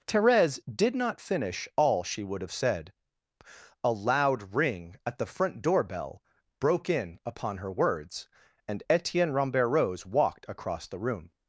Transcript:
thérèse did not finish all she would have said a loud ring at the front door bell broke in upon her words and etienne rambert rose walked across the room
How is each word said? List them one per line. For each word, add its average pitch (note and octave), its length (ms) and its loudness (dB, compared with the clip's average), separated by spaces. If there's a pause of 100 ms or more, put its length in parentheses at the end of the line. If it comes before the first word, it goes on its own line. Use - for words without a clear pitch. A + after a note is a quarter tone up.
thérèse G#3+ 520 4 (160)
did A3+ 200 2
not B3 260 -2
finish A2+ 540 -2
all B2 280 2
she - 200 -6
would F#2+ 180 -4
have F2+ 100 -8
said F#2+ 400 -2 (920)
a B2 80 4
loud A#2 640 0
ring G2+ 520 -2
at B2+ 120 -4
the A#2+ 80 0
front F3+ 360 -2
door D#3+ 220 2
bell F2 400 -8 (360)
broke F3 300 2
in G2+ 360 -2
upon A2 320 -6
her F#2+ 140 -6
words F#2 560 -2 (400)
and G#2 220 -6
etienne E3+ 420 2
rambert C3 360 2
rose A#2 380 0
walked A2+ 420 0
across F2+ 380 -6
the F#2 120 -10
room G#2 320 -6 (180)